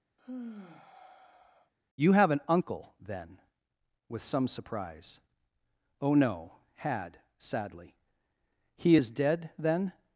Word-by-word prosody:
"You 160 +8 +5
have 200 -2 +7
an 145 -1 +1
uncle, 165 +1 -1
then?" - - -13 0.7
with 115 -2 -9
some 130 -3 0
surprise. 95 -10 -9 0.8
"Oh 140 +1 +1
no, 110 - +1 0.2
had," - - -6 0.2
sadly. - - -9 0.8
"He 170 -2 +6
is 135 -8 +5
dead 155 +6 -1
then?" 165 +4 -1
145 Hz, 95 wpm, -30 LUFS, 115-165 Hz, 0.8 s, have